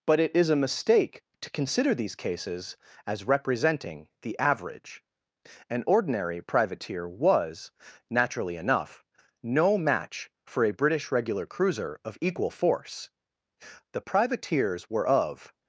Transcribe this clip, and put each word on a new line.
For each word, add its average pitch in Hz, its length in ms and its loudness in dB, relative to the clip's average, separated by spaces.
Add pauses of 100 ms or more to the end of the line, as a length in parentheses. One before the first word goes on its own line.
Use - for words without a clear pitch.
But 156 120 6
it 160 160 2
is 170 140 6
a 143 140 4
mistake - 600 2 (180)
to - 100 -14
consider 240 420 0
these 113 220 -4
cases 90 600 -6 (300)
as 101 220 -4
representing 127 800 0 (120)
the 113 180 -6
average; 127 640 -2 (680)
an 120 160 -2
ordinary 110 560 2
privateer 90 680 -2
was, 95 640 0 (380)
naturally 117 460 0
enough, 92 480 -2 (400)
no 160 340 2
match 143 540 -2 (140)
for - 180 0
a 104 160 0
British 151 320 0
regular 110 340 -2
cruiser 110 600 -4
of 110 160 -10
equal 165 280 -2
force. - 600 -2 (840)
The 127 100 -4
privateers 156 880 0
were 107 160 0
of 87 460 0 (160)